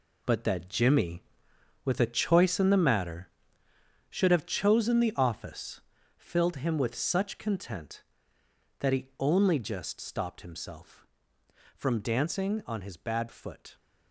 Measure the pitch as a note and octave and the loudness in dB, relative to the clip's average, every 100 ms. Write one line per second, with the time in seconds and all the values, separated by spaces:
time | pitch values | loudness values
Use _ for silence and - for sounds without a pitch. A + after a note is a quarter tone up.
0 | _ _ - A#2 - F#2 F2+ - A#2+ C#3+ | _ _ -2 0 0 -2 -4 0 4 4
1 | F2 F2 _ _ _ _ _ _ - B2+ | 2 -6 _ _ _ _ _ _ -4 0
2 | A#2 - - E3+ F3+ - F#3+ G3 D#3+ G#2+ | 0 0 4 4 6 2 2 4 4 2
3 | F2 E2+ F#2 _ _ _ _ _ _ _ | 0 -8 -14 _ _ _ _ _ _ _
4 | _ - F3+ F3 - - G#3 A3+ G#3+ A#3 | _ 0 2 2 0 0 4 4 4 2
5 | A#3 - B2+ A2 F2 - - - _ _ | 2 2 0 0 -10 -12 -14 -16 _ _
6 | _ _ - E3+ F3 D3 D#3 D#3+ B2 - | _ _ -4 0 0 0 -2 0 0 -2
7 | - F3+ G3+ - G#3+ G3 - G2 D2+ - | -2 -2 -2 -6 -4 -4 -4 -8 -8 -18
8 | _ _ _ _ _ _ _ _ C#3 C3 | _ _ _ _ _ _ _ _ 0 0
9 | C3 - C#3 F3+ G3+ D3+ A2 F#2+ - - | -4 -4 0 4 4 2 0 -6 -6 -12
10 | - - F2+ - F2+ E2 - D#2 - - | -8 -6 -6 -8 -14 -12 -12 -14 -18 -20
11 | _ _ _ _ _ _ - _ C3+ A2+ | _ _ _ _ _ _ -20 _ -2 0
12 | G2+ A#2 D#3+ - F#3+ G#3+ - A2 F#2+ F2+ | 0 0 0 -2 -2 -4 -4 -8 -8 -10
13 | A2+ A2+ A#2 - G2 - - - _ _ | -4 -4 -4 -8 -14 -12 -18 -20 _ _
14 | _ | _